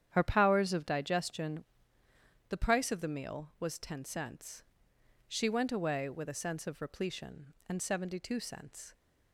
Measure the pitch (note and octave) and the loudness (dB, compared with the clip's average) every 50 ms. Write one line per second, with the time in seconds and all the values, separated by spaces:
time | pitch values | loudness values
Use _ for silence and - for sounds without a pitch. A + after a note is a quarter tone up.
0 | _ _ - F#3 F3 - - G#3+ G3+ G3 G3 G3 G3 F#3 F#3 E3 D3+ - D3+ C#3+ | _ _ 4 4 4 6 6 6 8 8 8 6 4 4 0 -2 0 0 0 0
1 | C#3+ - F3+ F3 E3+ - - - D#3+ D#3 D#3 D#3+ - _ _ _ - _ _ _ | 2 2 0 0 0 -2 -6 -4 -4 -4 -4 -6 -10 _ _ _ -20 _ _ _
2 | _ _ _ - - - _ - _ _ G3 F3+ - A#3 A#3 B3 B3+ - A3+ E3+ | _ _ _ -20 -20 -20 _ -20 _ _ -2 0 6 6 6 6 6 0 -2 -2
3 | E3 D#3 D3+ C#3 C3+ - - C#3+ D#3 D3+ - _ F3 E3 - - - - D#3+ C3+ | -2 -2 -2 -4 -4 -6 -6 -8 -8 -12 -8 _ -4 -4 -4 -6 -8 -8 -6 -8
4 | C3+ - - E3+ D3+ A#2+ - - - - - - - _ _ _ _ _ _ _ | -6 -6 -4 -4 -4 -4 -8 -12 -14 -14 -14 -14 -18 _ _ _ _ _ _ _
5 | _ - _ _ _ _ - - A#3 A3 G#3+ A#3 B3+ B3+ C4 G3+ E3+ D#3 C#3+ C#3 | _ -20 _ _ _ _ -2 0 2 2 4 2 2 2 0 0 2 2 2 2
6 | C3+ C#3 B2+ E3 D#3 D3 C#3+ - - F3 E3 D#3 - E3+ C#3+ - D3+ - - - | 0 -2 -4 -4 -6 -4 -6 -4 -2 -2 -2 -2 -4 -6 -6 -6 -8 -8 -4 -4
7 | F3 F#3 - - C#3+ C3 - - C#3+ C3+ - _ _ - F#3 F3+ - - G3+ F3 | -4 -4 -4 -6 -10 -10 -12 -14 -16 -18 -20 _ _ -4 -4 -4 0 -2 -2 -2
8 | F#3 F3+ F3+ F3+ - - A#3+ A#3+ - - - - D3 D3 - - - - - _ | -2 -4 -6 -8 -4 -4 -4 -4 -4 -6 -10 -12 -14 -16 -16 -16 -16 -16 -18 _
9 | _ _ _ _ _ _ | _ _ _ _ _ _